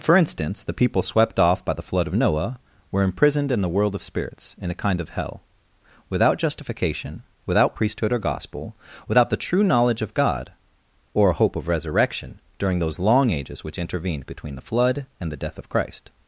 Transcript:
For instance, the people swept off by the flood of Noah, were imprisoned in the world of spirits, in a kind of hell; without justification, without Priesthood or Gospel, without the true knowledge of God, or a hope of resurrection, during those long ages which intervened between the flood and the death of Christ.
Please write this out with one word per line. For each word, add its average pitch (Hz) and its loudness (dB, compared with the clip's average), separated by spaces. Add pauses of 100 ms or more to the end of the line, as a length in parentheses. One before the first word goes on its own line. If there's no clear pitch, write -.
For 170 4
instance, 92 0
the - -6
people 120 2
swept - 2
off 90 4
by 87 -2
the 82 -6
flood 87 0
of 80 -2
Noah, 104 0 (340)
were 98 2
imprisoned 143 2
in 110 0
the 92 0
world 98 0
of 95 -6
spirits, - -8
in 90 -4
a - -6
kind 95 0
of 82 -8
hell; - -6 (680)
without 113 2
justification, - -4 (240)
without 107 2
Priesthood 107 -2
or 120 0
Gospel, 73 -6 (320)
without 120 4
the 123 2
true 196 0
knowledge 123 2
of - -6
God, 85 -2 (600)
or 101 4
a 82 -2
hope 107 2
of 76 -4
resurrection, 82 -2 (200)
during 92 0
those 80 -2
long 120 4
ages 71 -6
which 80 -8
intervened 85 -4
between 71 -10
the - -14
flood 127 0 (140)
and 80 -4
the 71 -8
death 78 -6
of - -16
Christ. - -4 (140)